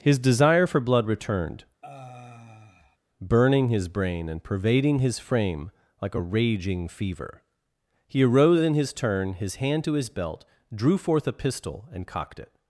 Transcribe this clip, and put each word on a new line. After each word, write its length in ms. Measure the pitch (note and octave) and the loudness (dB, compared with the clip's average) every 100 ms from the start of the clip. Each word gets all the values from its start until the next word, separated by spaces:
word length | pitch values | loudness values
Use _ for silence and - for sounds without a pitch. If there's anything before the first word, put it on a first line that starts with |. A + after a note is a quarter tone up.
His 160 | D3 C#3 | 2 2
desire 480 | B2+ A#2+ D3 E3+ | 2 4 4 4
for 140 | F3+ D#3 | 2 0
blood 280 | A#2+ B2 A2 | 2 0 0
returned, 600 | G#2+ - G2 D#2+ A#1+ - _ C#3 C#3 B2+ B2 B2 A#2 A2+ A2 A2 _ _ _ _ _ | -4 -2 -4 -4 -8 -18 _ -20 -20 -20 -20 -20 -20 -20 -20 -20 _ _ _ _ _
burning 480 | F#2 A#2+ B2+ C#3 B2+ | 2 4 6 4 2
his 200 | A2 F2 | 0 -2
brain 420 | G2 F#2 E2+ E2 | -2 -2 -2 -6
and 120 | D#2+ | -8
pervading 580 | - G2 G#2 B2+ D3 C#3+ | -6 -2 2 2 2 0
his 180 | C3 A2+ | 0 -2
frame 520 | - B2 G2+ D#2 D#2 _ _ _ | -2 -2 0 -4 -10 _ _ _
like 140 | G2 | -8
a 60 | F#2+ | -6
raging 680 | F2 A2 A#2 G#2+ F2+ F2+ F2 | -4 0 0 -2 -4 -4 -6
fever; 540 | - G2 E2 B1 - _ _ _ _ _ _ _ | -6 -8 -6 -12 -16 _ _ _ _ _ _ _
he 140 | C3+ | 2
arose 380 | C3 B2+ D#3 E3+ | 4 6 6 4
in 120 | D#3+ | 2
his 220 | D3+ C3+ | 0 -2
turn, 400 | - A#2 F#2+ F#2+ | -4 -2 -2 -2
his 220 | F#2 G2+ - | -4 -8 -6
hand 280 | C3+ D#3 | -4 -2
to 80 | D#3+ | -2
his 160 | D3 A#2+ | -4 -4
belt, 380 | - E2+ - _ _ _ | -8 -8 -8 _ _ _
drew 220 | G#2+ B2 F#3+ | -2 0 0
forth 320 | - D#3 C#3 | 0 0 -2
a 60 | |
pistol, 560 | - C#3 - - D2+ A#2+ | -4 -6 -6 -10 -12 -14
and 140 | F#2+ F2+ | -12 -10
cocked 340 | E2+ D2 - | -10 -10 -14
it. 100 | - _ | -20 _